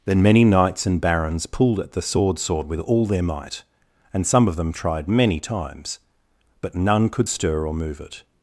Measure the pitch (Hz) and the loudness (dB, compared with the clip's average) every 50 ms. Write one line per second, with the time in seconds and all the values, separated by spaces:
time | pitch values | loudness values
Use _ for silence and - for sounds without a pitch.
0 | _ 101 95 95 92 104 110 117 117 110 98 92 92 92 87 - - 101 90 82 | _ 2 2 4 6 6 6 8 6 6 6 6 4 2 0 -4 -2 -2 -2 0
1 | - 87 85 82 80 78 80 82 - - - - 131 123 110 95 - - - 92 | 0 0 0 0 -2 -4 -4 -6 -8 -8 -2 0 0 0 0 -2 -6 -6 -8 -8
2 | - - - 117 101 95 90 - - - 90 78 76 76 80 78 82 - 117 117 | -6 -2 0 0 2 2 0 -2 -4 -4 -4 -4 -4 -6 -8 -8 -2 0 0 0
3 | 113 101 104 90 90 87 78 73 69 - - - _ _ _ _ _ _ _ _ | 2 0 0 -2 -2 -2 -4 -6 -10 -14 -16 -16 _ _ _ _ _ _ _ _
4 | _ _ - 95 90 - - 123 120 98 82 85 82 82 80 - - 87 80 78 | _ _ -4 -4 -2 2 4 4 4 4 2 -2 -4 -4 -6 -4 -4 -4 -4 -4
5 | 76 87 107 123 127 110 82 76 - - 113 98 78 69 71 73 71 - - - | -4 -2 2 2 2 2 0 -2 -6 -6 -6 -6 -6 -8 -12 -14 -14 -14 -14 -14
6 | _ _ _ _ _ _ _ _ _ _ _ _ - 90 - 90 90 101 104 107 | _ _ _ _ _ _ _ _ _ _ _ _ -12 -8 -4 -2 2 2 4 2
7 | 113 110 - - 120 - - - - 85 78 78 78 78 78 80 80 78 73 - | 2 0 0 -2 -2 -2 -2 -2 -2 0 0 -2 -2 -4 -4 -4 -6 -6 -8 -10
8 | 76 - - - _ _ _ _ | -14 -18 -18 -20 _ _ _ _